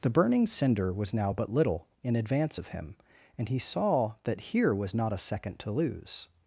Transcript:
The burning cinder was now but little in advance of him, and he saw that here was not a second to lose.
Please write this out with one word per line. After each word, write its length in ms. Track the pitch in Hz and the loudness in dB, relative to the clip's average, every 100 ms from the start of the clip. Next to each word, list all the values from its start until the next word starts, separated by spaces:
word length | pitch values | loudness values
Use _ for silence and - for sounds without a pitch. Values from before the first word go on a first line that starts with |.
The 80 | 147 | 4
burning 380 | 123 214 247 233 | 4 4 4 2
cinder 440 | - 135 107 92 | 2 2 4 2
was 220 | 92 101 | 0 -2
now 180 | 113 98 | 0 0
but 200 | 95 110 | 0 -2
little 380 | 120 143 80 - _ | 2 2 0 -6 _
in 140 | - 117 | -2 0
advance 420 | 110 135 156 - | 0 0 0 -4
of 100 | 85 | -8
him, 280 | 85 80 - _ - _ - | -10 -10 -16 _ -20 _ -8
and 120 | 107 | -4
he 80 | 127 | -2
saw 560 | - 175 208 147 110 - | -2 0 2 2 0 -2
that 160 | - 107 - | -4 -4 -2
here 220 | 226 208 | 2 2
was 200 | 101 95 | 2 0
not 180 | 113 113 | 0 -2
a 60 | 101 | -2
second 400 | - 104 101 - | -4 -4 -6 -8
to 120 | 110 | -4
lose. 560 | 110 151 87 - - - _ | -2 -2 -4 -12 -14 -14 _